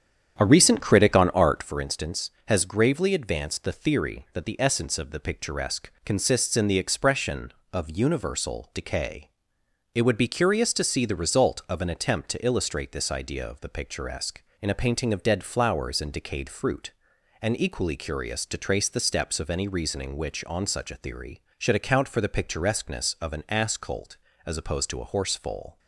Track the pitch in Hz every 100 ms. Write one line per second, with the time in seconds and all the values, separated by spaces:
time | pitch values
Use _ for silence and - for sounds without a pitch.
0 | _ _ _ - 107 156 - 143 - 104
1 | 104 98 90 92 80 - - 73 69 -
2 | 80 - - _ - 104 92 98 120 139
3 | 190 190 107 78 73 - - - 156 139
4 | 69 50 - 90 95 - 131 - 73 -
5 | 69 73 - 78 - 71 67 - - _
6 | - 98 - 123 - 117 104 95 - -
7 | 139 135 - 69 64 - _ 92 76 80
8 | 131 165 85 64 - 58 - - - 87
9 | 65 - - _ _ _ _ _ _ 120
10 | 120 110 117 - 180 214 233 - 175 135
11 | 113 85 82 131 117 - - 87 87 82
12 | - 98 - - 120 117 - 76 67 71
13 | - 67 65 67 58 64 - - 69 -
14 | 64 65 - - _ _ 101 98 127 117
15 | 120 98 117 101 - - 117 82 62 -
16 | 76 - - 71 67 - 127 - - _
17 | _ _ _ _ 113 120 185 - 87 69
18 | - 69 58 58 - - - 98 - 123
19 | - 82 - - 78 87 101 92 76 69
20 | 67 71 76 - - 85 98 - - -
21 | 65 60 62 - _ _ - 104 - 135
22 | 135 - 101 - - - 92 107 - 65
23 | - - 80 76 - 107 110 - - 57
24 | - - _ _ - 80 - 71 - 64
25 | 60 101 95 - 65 50 - _